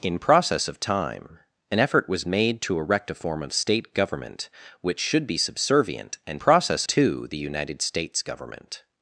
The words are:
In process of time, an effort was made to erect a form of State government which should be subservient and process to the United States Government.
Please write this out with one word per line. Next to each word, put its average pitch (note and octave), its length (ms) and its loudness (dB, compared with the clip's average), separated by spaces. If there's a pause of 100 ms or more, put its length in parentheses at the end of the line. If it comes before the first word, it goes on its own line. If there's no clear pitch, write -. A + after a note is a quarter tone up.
In F2 160 0
process D3 500 4
of D2 120 -8
time, D#2+ 580 -4 (320)
an G2+ 100 0
effort C#3+ 280 2
was F2+ 180 -4
made A2 360 0
to F2+ 180 0
erect F#2 320 0
a D#2 40 -6
form D#2 280 -4
of C2+ 80 -8
State - 420 0
government C2 560 -4 (300)
which F2 180 -2
should D3+ 300 0
be F#2+ 80 -2
subservient D#2 920 0
and D2 160 -8
process C#3+ 520 4
to D2+ 400 2
the D2+ 100 -8
United D2 420 -6
States - 420 -4
Government. - 640 -12 (180)